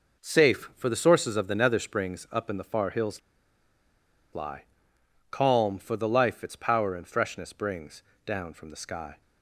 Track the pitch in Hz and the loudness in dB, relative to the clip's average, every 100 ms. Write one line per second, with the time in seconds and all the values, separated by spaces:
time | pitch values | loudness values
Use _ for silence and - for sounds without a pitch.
0 | _ _ - - 143 104 - _ 127 113 | _ _ 2 6 6 4 -6 _ -4 2
1 | 165 170 127 107 98 104 123 110 - 107 | 6 6 4 -4 -2 0 2 2 -2 -4
2 | 92 90 - 113 - 98 92 110 98 117 | -4 -8 -6 -6 -6 -10 -4 -4 -2 -2
3 | 107 - _ _ _ _ _ _ _ _ | -4 -6 _ _ _ _ _ _ _ _
4 | _ _ _ 82 76 71 _ _ _ _ | _ _ _ -10 -10 -12 _ _ _ _
5 | _ _ _ - 135 123 104 95 - 110 | _ _ _ 0 4 4 2 -4 -6 -4
6 | 110 123 120 - - - - 117 101 90 | 2 4 2 0 -14 -6 0 2 0 -4
7 | 85 120 107 - 90 - 104 90 73 - | -4 -2 -2 -4 -14 -6 -6 -6 -12 -20
8 | _ _ - 101 85 76 80 76 - 87 | _ _ -8 -6 -6 -12 -16 -14 -12 -10
9 | 76 76 _ _ | -10 -16 _ _